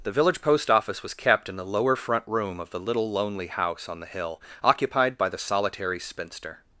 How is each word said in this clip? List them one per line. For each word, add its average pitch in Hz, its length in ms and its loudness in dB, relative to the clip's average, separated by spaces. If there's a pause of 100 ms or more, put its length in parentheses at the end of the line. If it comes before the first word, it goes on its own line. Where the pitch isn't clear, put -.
The 104 80 -4
village 156 300 2
post 147 300 4
office 107 320 4
was 92 100 -10
kept - 340 2
in 95 100 -8
the 92 80 -8
lower 107 300 2
front 117 320 -2
room 104 320 -2
of 85 120 -8
the 92 80 -6
little 110 320 0
lonely 101 360 -2
house 87 400 -4
on 85 120 -10
the 82 80 -12
hill, 82 340 -6 (220)
occupied 131 520 2
by 95 140 2
the 90 80 -6
solitary 98 640 -2
spinster. - 640 -12 (160)